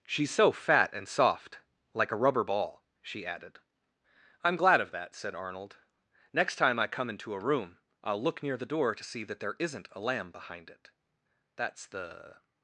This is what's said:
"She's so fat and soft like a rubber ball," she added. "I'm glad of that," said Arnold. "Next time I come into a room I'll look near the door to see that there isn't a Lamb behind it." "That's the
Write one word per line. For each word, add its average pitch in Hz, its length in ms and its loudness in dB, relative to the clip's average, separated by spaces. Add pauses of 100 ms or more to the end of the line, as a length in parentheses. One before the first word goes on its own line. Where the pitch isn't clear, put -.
"She's 147 240 -2
so 208 200 6
fat 135 420 4
and 98 140 -10
soft - 520 2 (340)
like 110 180 2
a 110 60 -2
rubber 123 260 4
ball," 98 400 -2 (180)
she 98 240 -10
added. 87 340 -10 (840)
"I'm 175 120 2
glad 165 240 8
of 95 120 -4
that," 87 220 -8
said 101 200 -8
Arnold. 92 420 -8 (560)
"Next 175 240 0
time 123 240 4
I 110 80 2
come 123 220 -4
into 104 240 -8
a 98 100 -6
room 113 320 0 (260)
I'll 107 200 -2
look 160 200 -2
near 139 140 -2
the 120 80 -6
door 127 300 0
to - 100 -10
see 113 200 -10
that 101 160 -10
there 104 180 -6
isn't 147 340 -6
a 95 80 -12
Lamb 107 320 -4
behind 85 380 -16
it." - 200 -20 (680)
"That's - 300 -6
the - 520 -12 (260)